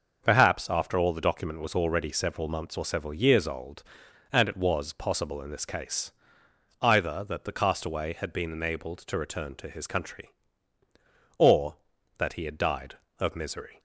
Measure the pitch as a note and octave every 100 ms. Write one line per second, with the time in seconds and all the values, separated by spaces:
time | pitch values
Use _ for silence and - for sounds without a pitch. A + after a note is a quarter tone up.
0 | _ _ - A2 G#2+ - - E2+ - F#2
1 | F2 D#2+ E2+ - E2 D#2+ D#2 F#2 E2+ E2
2 | D2+ - E2 E2+ D#2 D#2+ D#2+ - D#2+ E2+
3 | D2+ D#2 B2+ A#2+ D#2 C2+ B1+ D2 - -
4 | - _ _ C3 G#2+ F#2+ F2+ D#2 D2+ -
5 | G#2 F2+ D#2 C#2+ C#2 D2 - E2+ C2 -
6 | - _ _ _ _ _ _ _ A#2+ G#2+
7 | E2+ D#2 G2+ E2+ - - G2 E2+ F2 D#2
8 | D#2 E2+ F#2+ F2+ E2+ D#2+ E2 D#2+ E2 E2+
9 | - F#2 D2+ F2 D2 C2+ D#2 D#2+ - F#2+
10 | - - - _ _ _ _ _ _ _
11 | _ _ _ - C#3+ E2+ D2 - _ _
12 | _ - D#2 - D#2 D2+ E2+ C#2 C2+ -
13 | _ _ F2 D#2+ D2+ - - -